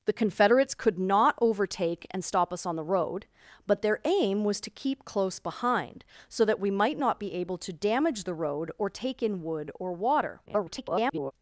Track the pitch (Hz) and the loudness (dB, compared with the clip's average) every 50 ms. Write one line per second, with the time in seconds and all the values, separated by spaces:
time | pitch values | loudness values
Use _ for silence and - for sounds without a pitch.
0 | _ - 208 - 226 202 - - 208 208 233 262 277 269 - - - 220 180 180 | _ -2 0 2 0 0 4 4 6 6 8 6 4 2 -2 0 0 0 2 2
1 | 185 190 196 202 233 277 - - 240 226 214 190 202 190 - - 185 170 170 - | 0 2 4 4 4 4 4 4 2 2 2 2 -2 -2 -2 -2 -2 -2 -2 -4
2 | - - - 190 175 - - 185 175 - 180 170 - 185 165 160 151 156 196 185 | -8 -8 -8 -6 -6 0 2 2 2 2 -2 -6 -6 -4 -4 -4 -2 0 0 0
3 | 160 127 123 - - _ _ _ - - - - _ - 202 202 - 214 214 - | 0 0 -4 -8 -10 _ _ _ -20 -20 -20 -14 _ 0 0 2 2 0 0 0
4 | - 302 370 403 294 196 196 208 208 208 202 - - - _ - - 269 269 _ | 0 0 2 2 2 2 2 0 0 0 -2 -2 -6 -12 _ -6 -4 -4 -4 _
5 | - - - 202 190 190 - - _ 175 - - - 247 247 196 135 - - - | -10 -6 -2 -2 -2 -2 -2 -6 _ -10 -8 -2 0 0 0 0 -2 -4 -12 -20
6 | - _ - - - _ - - 226 202 214 - 190 202 196 196 208 254 311 247 | -20 _ -20 -20 -20 _ 0 2 2 4 4 2 0 0 2 2 2 2 2 0
7 | 285 240 - - 208 190 185 180 180 175 185 170 - - 175 147 - 208 220 262 | 0 0 0 -2 -6 -6 -4 -6 -4 -4 -6 -8 -8 -12 -8 -2 0 0 2 2
8 | 302 330 254 208 175 185 175 156 165 147 143 147 165 160 - - 208 196 - - | 2 0 0 -2 -6 -6 -4 -4 -2 -2 -2 -4 -6 -6 -4 -4 -4 -4 -4 -4
9 | 226 262 262 - 247 214 202 180 156 160 160 156 151 160 - - 185 185 175 170 | -6 -6 -4 -2 -2 -2 -2 -4 -4 -4 -4 -4 -6 -8 -10 -8 -6 -6 -4 -2
10 | 196 247 294 294 214 - - - _ - - 214 185 160 - - - - - 196 | 0 2 2 2 0 -2 -8 -12 _ -2 -2 -2 -2 -2 -10 -10 -4 -2 0 0
11 | 226 254 - 156 139 135 _ _ | 0 0 0 -2 -6 -6 _ _